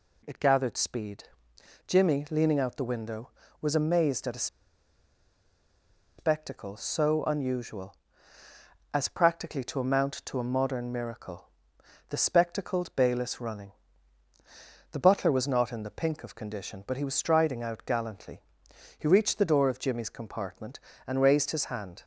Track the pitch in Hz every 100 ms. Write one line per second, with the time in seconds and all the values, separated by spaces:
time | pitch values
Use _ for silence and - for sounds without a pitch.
0 | _ _ - 139 143 135 127 - - 120
1 | 107 101 - _ _ _ - - - 185
2 | 190 143 147 156 160 147 127 - 123 117
3 | 107 110 120 _ - _ 151 151 156 175
4 | 156 127 127 120 - _ _ _ _ _
5 | _ _ _ _ _ _ _ _ _ _
6 | _ - - 156 - - 101 104 - -
7 | 151 156 - 151 131 127 120 104 95 _
8 | _ _ _ - - - - _ _ 147
9 | - - 170 - 156 143 123 135 127 135
10 | 139 - - 131 123 131 131 127 123 123
11 | 117 113 - 87 _ _ _ _ - -
12 | _ - - 175 175 - - 180 180 -
13 | 127 123 123 - 117 104 98 _ _ _
14 | _ _ _ _ _ - - - _ 139
15 | 180 202 170 131 131 127 120 113 107 -
16 | 160 151 107 - 107 104 - 95 - -
17 | 139 - - 160 160 120 117 113 - 120
18 | 113 98 - 80 _ _ _ - - _
19 | 151 196 208 - 170 147 135 123 139 120
20 | 113 - 113 - 95 - 110 - - -
21 | - 131 135 147 - 151 - 120 95 85